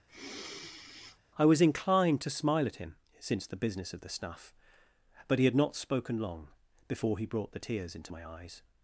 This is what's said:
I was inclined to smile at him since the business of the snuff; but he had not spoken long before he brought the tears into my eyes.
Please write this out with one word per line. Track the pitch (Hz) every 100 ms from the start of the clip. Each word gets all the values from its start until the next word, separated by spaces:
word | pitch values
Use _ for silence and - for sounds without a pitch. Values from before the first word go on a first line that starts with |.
| _ - - 98 - - - - - - - - _ -
I | 156
was | 156
inclined | 165 143 - 190 175 139
to | 147
smile | - 151 156 123
at | -
him | 87 - _ _
since | - 104 -
the | 101
business | 117 95 92
of | 87
the | 95
snuff; | - 92 82 - _ _ _ _ _ _ - -
but | 131
he | 131
had | 127
not | 147 -
spoken | - 131 120 113
long | 107 82 76 _ _ _ _
before | 123 113 101
he | 110
brought | 113 101
the | - -
tears | 110 87 85
into | 82
my | 82 82
eyes. | 82 87 - _ _